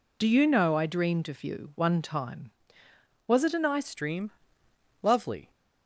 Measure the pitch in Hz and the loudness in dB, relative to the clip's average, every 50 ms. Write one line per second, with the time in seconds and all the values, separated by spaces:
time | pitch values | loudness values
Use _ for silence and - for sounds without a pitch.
0 | _ _ _ _ 214 220 226 262 294 302 285 214 175 165 156 156 160 160 165 175 | _ _ _ _ 0 4 4 4 6 6 4 4 4 4 2 0 0 -2 -2 0
1 | 175 175 170 165 165 - 139 - - 156 - - - 147 143 - 165 170 175 170 | 0 0 0 0 -2 -6 -10 -8 -8 -8 -8 -8 -10 -14 -4 0 2 2 2 0
2 | 151 - 147 147 131 117 135 160 - 117 _ _ _ _ _ - - - - _ | -2 -2 -6 -6 -6 -6 -12 -14 -16 -18 _ _ _ _ _ -20 -20 -20 -20 _
3 | _ _ _ _ _ - 233 254 294 320 330 339 311 294 285 285 277 - - - | _ _ _ _ _ 2 2 2 2 0 0 0 -2 0 -2 -2 -6 -8 -10 -8
4 | 147 151 160 180 202 208 _ _ _ _ _ _ _ _ _ _ _ _ _ _ | -6 -6 -6 -6 -8 -10 _ _ _ _ _ _ _ _ _ _ _ _ _ _
5 | - 202 240 233 - 127 104 76 67 _ _ _ _ _ _ _ _ | 2 2 2 2 0 -6 -8 -8 -10 _ _ _ _ _ _ _ _